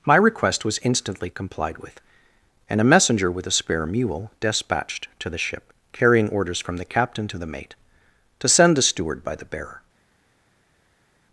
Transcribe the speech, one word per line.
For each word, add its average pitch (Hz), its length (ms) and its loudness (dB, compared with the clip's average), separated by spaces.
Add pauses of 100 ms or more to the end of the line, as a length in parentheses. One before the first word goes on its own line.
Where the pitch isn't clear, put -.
My 143 100 6
request 185 500 2
was 107 180 -2
instantly 104 460 -2
complied 82 480 -8
with, - 240 -18 (680)
and 107 120 0
a 110 40 4
messenger 120 460 4
with 90 140 -6
a 95 60 -6
spare 80 340 -2
mule 101 540 -4
despatched - 680 -4 (120)
to - 100 -8
the 82 80 -8
ship, - 360 -10 (200)
carrying 120 360 4
orders 87 300 -2
from 90 180 -6
the 90 80 -8
captain 113 420 -2
to 95 100 -10
the 85 80 -8
mate, 71 300 -12 (640)
to 139 100 -2
send 170 260 6
the 131 60 2
steward 78 420 -4
by 76 120 -6
the - 100 -16
bearer. - 380 -12 (1500)